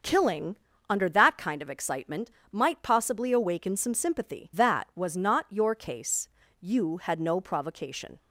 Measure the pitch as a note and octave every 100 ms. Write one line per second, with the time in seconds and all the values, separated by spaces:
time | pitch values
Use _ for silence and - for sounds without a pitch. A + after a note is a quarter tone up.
0 | - F4+ C#4+ D3+ D#3 G#3 _ _ - G3+
1 | F#3 G3 C4+ - E3+ D3 C#3+ C#3 - C3+
2 | - D3+ A#3 _ _ G3+ C#4 D#4+ - A#3
3 | - A3 B3 A#3+ F#3+ E3+ F#3+ G3 A#3+ A#3
4 | E4+ D#4+ - - - E3+ A#3+ C#3+ - -
5 | F3+ F3 G3 B3 - G3 A3 A3 - A#2+
6 | - - - _ _ _ F3 B3 E3 F3
7 | - E3 E3 F3 - D#3 C#3+ - C3+ C#3
8 | - - _